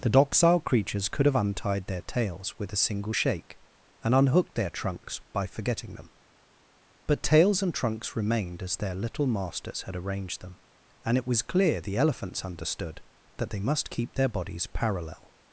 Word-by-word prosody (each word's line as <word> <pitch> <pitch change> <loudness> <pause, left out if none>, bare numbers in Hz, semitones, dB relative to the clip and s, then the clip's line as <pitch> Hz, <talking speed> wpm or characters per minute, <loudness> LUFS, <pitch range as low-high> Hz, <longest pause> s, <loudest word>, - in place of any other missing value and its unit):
The 120 - +1
docile 145 +7 +7
creatures 105 - 0
could 140 -1 +2
have 145 - +4
untied 100 -3 0
their 95 -2 -5
tails 100 -5 -3
with 105 -2 -7
a 105 - +4
single 105 +1 0
shake, 110 - -1 0.4
and 115 +3 +3
unhooked 135 +7 +4
their 110 -6 0
trunks - - -5
by - - -1
forgetting - - -5
them; - - -17 0.9
but 150 - +1
tails 180 +6 +7
and 185 -4 -1
trunks 110 -2 -2
remained 105 -5 -1
as 90 -2 -1
their 95 -3 -4
little 115 +8 -2
masters 100 -8 -3
had 95 -1 -8
arranged 95 0 -5
them, 90 0 -15 0.4
and 120 +2 +2
it 130 -1 -2
was 120 -2 +3
clear 185 -3 +2
the 100 0 -5
elephants 130 -11 0
understood 85 -2 -5 0.4
that - - -2
they 105 - -5
must 140 +9 0
keep 120 0 -5
their 135 -1 +3
bodies 90 -4 -4
parallel. 90 -8 -4
110 Hz, 175 wpm, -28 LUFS, 95-135 Hz, 0.9 s, docile